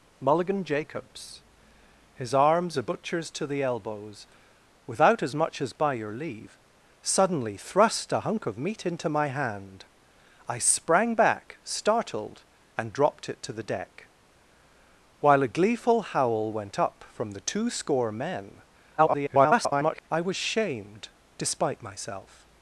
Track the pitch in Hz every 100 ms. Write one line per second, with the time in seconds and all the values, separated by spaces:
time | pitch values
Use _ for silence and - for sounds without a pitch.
0 | _ _ 131 160 180 196 156 147 156 127
1 | - - - - _ _ - - - _
2 | _ - 123 135 147 170 175 143 113 -
3 | - 170 - - 147 143 135 120 110 107
4 | 107 101 - - _ _ _ _ - -
5 | 165 226 147 143 165 - 127 - 151 123
6 | 107 110 160 110 - - _ _ _ _
7 | - - 190 165 113 98 - 175 214 -
8 | - 120 151 214 131 104 160 220 180 170
9 | 165 151 147 131 131 101 98 95 - _
10 | _ _ _ _ - 120 - - - 170
11 | 233 226 190 110 - - - - - 226
12 | - 107 107 107 _ _ _ - 113 131
13 | 143 - - 117 - 110 104 107 90 -
14 | - _ _ _ _ _ _ _ _ _
15 | _ _ 147 143 131 156 196 240 - 233
16 | 180 160 123 110 107 107 101 - 165 -
17 | - - 110 98 - 202 233 - - 135
18 | 117 107 156 139 98 - - _ _ -
19 | 156 147 139 139 135 233 - 139 156 -
20 | _ 160 175 180 - 226 208 123 101 107
21 | - _ _ - 147 - 160 120 104 104
22 | - 98 107 - _ _